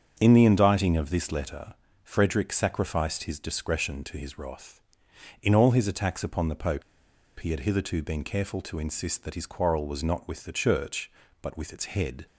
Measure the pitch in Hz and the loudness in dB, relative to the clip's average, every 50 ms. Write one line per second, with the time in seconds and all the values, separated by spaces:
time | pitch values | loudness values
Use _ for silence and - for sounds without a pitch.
0 | _ _ _ - 113 113 120 120 117 110 104 95 101 101 101 95 98 90 82 80 | _ _ _ 4 8 8 10 10 10 8 8 8 6 6 6 4 2 2 2 0
1 | 73 69 87 87 - - 80 71 71 - - 73 - - - _ _ _ _ _ | 0 0 -2 -2 -2 -2 -4 -6 -6 -6 -12 -14 -14 -16 -18 _ _ _ _ _
2 | _ - - 107 101 92 - 107 95 - - - - 95 - - 95 - - 85 | _ -4 2 2 2 4 4 -2 -2 -2 -2 -2 -2 -2 0 -2 -4 -2 0 -2
3 | 78 78 - - - - 73 - - 82 - - - - 82 78 - - 76 69 | -2 -2 -4 -8 -8 -8 -10 -8 -8 -8 -8 -8 -4 -4 -2 -2 -2 -6 -6 -10
4 | 67 - - 73 71 67 - - 71 65 65 - - - - _ _ _ _ _ | -10 -10 -10 -10 -10 -10 -10 -12 -12 -12 -12 -14 -18 -20 -20 _ _ _ _ _
5 | _ _ _ - - - - _ - 101 104 107 120 123 117 127 104 101 92 - | _ _ _ -20 -20 -20 -20 _ 2 4 6 6 6 6 4 4 2 0 -2 -2
6 | 101 92 - - - 80 - 95 85 80 73 - - 90 76 69 _ _ _ _ | -4 -4 -4 -4 -8 -4 -2 -2 -2 -2 -2 -2 -2 -4 -4 -4 _ _ _ _
7 | _ _ _ _ _ _ _ - - 82 80 73 67 104 98 98 95 - 95 80 | _ _ _ _ _ _ _ -8 -4 -4 -4 -2 -2 0 0 0 -2 -2 -4 -4
8 | 73 - 80 76 71 - - 101 98 - - 95 - - - 80 76 78 - - | -4 -4 -6 -6 -6 -4 -4 -4 -4 -4 -6 -10 -8 -8 -8 -6 -6 -6 -6 -6
9 | - 87 - - _ - - 87 78 - - - 92 87 82 78 76 73 71 69 | -6 -6 -6 -6 _ -10 -8 -8 -10 -10 -4 0 0 2 2 0 -2 -4 -6 -4
10 | 76 82 87 - - - 92 - - - - - - 123 92 104 69 - - - | -2 -2 -2 -2 -4 -10 -12 -10 -10 -10 -8 -2 2 2 2 2 -2 -6 -10 -10
11 | - - _ _ _ _ _ _ - 76 - - 76 - - 71 - - - 98 | -10 -12 _ _ _ _ _ _ -12 -10 -8 -8 -10 -10 -10 -12 -12 -6 -4 -4
12 | 85 65 64 65 - _ _ | -4 -4 -6 -12 -18 _ _